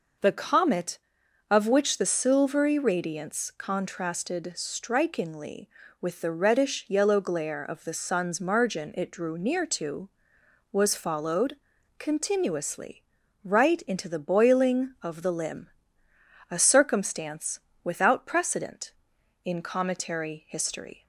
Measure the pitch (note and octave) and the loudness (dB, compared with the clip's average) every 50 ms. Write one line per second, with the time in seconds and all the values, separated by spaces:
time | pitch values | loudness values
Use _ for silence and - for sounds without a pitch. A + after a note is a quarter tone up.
0 | _ _ _ _ - G3+ G3 - - - C#4 D#4 F4+ D#4+ G3 F3 E3+ - - _ | _ _ _ _ 2 2 2 2 -4 2 4 4 4 4 2 0 -2 -8 -12 _
1 | _ _ _ _ _ _ _ _ _ _ G#3 G#3+ G#3 A3 B3 D4 C#4+ - - - | _ _ _ _ _ _ _ _ _ _ 4 4 4 6 4 4 4 2 -2 0
2 | G3+ - - - - B3+ C4+ C#4 C#4 C4+ C#4 D4 D4 D4 D4 D4 C#4 A#3 F3+ F3+ | 0 0 0 2 2 4 4 4 4 4 2 2 2 2 2 2 2 2 0 0
3 | D#3+ E3 D#3 D3+ D3+ - - - - - _ _ - - G3 G3 F#3+ F#3 - - | -2 -4 -6 -6 -10 -8 -8 -8 -8 -8 _ _ -6 -4 -2 -2 -2 -4 -6 -4
4 | F#3 F3 F3 - - - F3+ F3 E3 F3 E3+ - - - - - - - A#3 C4 | -4 -4 -4 -6 -6 -6 -6 -6 -6 -8 -8 -8 -8 -8 -8 -10 -6 -2 0 0
5 | D#4+ E4 - - F3+ D#3+ D#3+ D3+ D3 - - - - _ _ - - - _ _ | 0 0 -2 -6 -6 -6 -8 -10 -12 -12 -12 -14 -16 _ _ -20 -20 -20 _ _
6 | - F3+ E3+ - - E3+ E3 E3 F#3 G#3 A#3 B3+ C#4 C4+ - - - - G3 G3 | -6 -6 -6 -4 -4 -4 -2 2 2 4 4 4 2 2 -2 -8 -6 0 2 4
7 | G3+ G#3 G#3 G3+ G3 F#3+ F3 E3+ D#3 D#3 D3+ C#3+ C#3+ - D#3+ - - E3 D#3 - | 4 4 4 2 2 0 -2 -2 -2 -4 -6 -8 -8 -8 -10 -10 -10 -10 -8 -8
8 | - - F#3+ F3 F3+ F3 E3+ - F#3 F3 G3+ A3+ B3 A3 - E3 D3+ D#3 - - | -4 -2 -2 -2 -2 -2 -4 -4 -2 0 2 2 2 0 -2 -6 -8 -6 -6 -6
9 | F3+ - - - E3+ D#3+ D#3+ E3+ F3+ B3 E4 F#4 E4+ - - - D#3+ D3 C#3+ - | -6 -6 -6 -6 -6 -6 -4 -4 -2 -2 0 -2 -2 -4 -4 -4 -4 -6 -6 -8
10 | F#3 - _ _ _ _ _ _ _ _ _ _ _ _ - G3 G3+ G3+ - - | -10 -14 _ _ _ _ _ _ _ _ _ _ _ _ 0 2 2 2 2 -2
11 | - F3 D#3+ D3+ D3+ D#3+ D#3+ F3+ A#3+ C#4+ D4 _ _ _ _ _ _ _ _ _ | -2 -4 -2 -2 -2 -2 0 0 0 0 -2 _ _ _ _ _ _ _ _ _
12 | - D4+ D4+ D4+ - - G4+ F#4+ F4+ - D#3 D3 - - - - - - - _ | -2 -2 0 0 0 0 0 0 0 0 -2 -2 -4 -6 -8 -10 -12 -14 -16 _
13 | _ _ _ _ _ _ _ _ _ F#3 G3 G#3+ C4 D#4+ E4+ E4 - - F#3+ F3 | _ _ _ _ _ _ _ _ _ 2 4 6 6 6 4 0 -2 -4 -6 -4
14 | - E3+ E3+ D#3+ C#3+ - F3+ G#3 A3+ B3 B3+ B3+ C4 B3+ B3+ B3+ C4 C4 - _ | -4 -6 -6 -6 -2 2 4 6 8 8 6 6 4 4 2 0 0 -4 -8 _
15 | - E3+ D#3 D#3+ E3+ F#3 F3 E3 D#3+ D3+ D3 - - _ _ _ _ _ _ _ | -10 -8 -8 -2 -2 -2 -2 0 -4 -6 -6 -10 -14 _ _ _ _ _ _ _
16 | _ _ _ _ _ _ _ - - _ F3 F3 - - - C4+ C#4+ C#4 - G#3 | _ _ _ _ _ _ _ -20 -14 _ -2 2 2 6 6 6 6 6 0 -2
17 | F#3+ - - - D#3 D3+ D3+ E3 - - - - _ _ _ _ _ F3 E3+ - | -2 -2 -6 -6 -8 -8 -10 -8 -8 -10 -10 -10 _ _ _ _ _ -6 -2 4
18 | F#3 G#3+ C4 - _ - - E4+ F4 - - E3+ - - - _ - - _ _ | 4 4 4 2 _ -2 0 0 0 0 -4 -4 -6 -6 -10 _ -16 -18 _ _
19 | _ _ _ _ _ _ _ _ _ F3+ F3 E3+ E3+ - - F#3 F#3 F#3 F3+ - | _ _ _ _ _ _ _ _ _ -6 -6 -4 -6 -6 -4 -2 -2 -2 -2 -4
20 | - - E3+ E3 D#3+ D#3 D#3 D#3 _ _ - D#3 - - - - - - - - | -6 -6 -4 -4 -4 -6 -8 -12 _ _ -8 -6 -6 -6 -6 -8 -12 -14 -16 -18
21 | _ | _